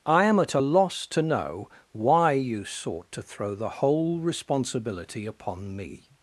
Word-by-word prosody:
I 165 +4 +6
am 210 -1 +5
at 170 - +1
a 140 - +4
loss 175 +7 +3
to 160 - +1
know 150 -5 -3 0.2
why 160 +9 +5
you 125 -7 -1
sought - - -8
to - - -9
throw 100 0 -7
the 110 +2 -5
whole 160 +8 +1
responsibility 130 - -4
upon 100 -3 -9
me. 100 +6 -13
135 Hz, 165 wpm, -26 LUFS, 110-165 Hz, 0.2 s, I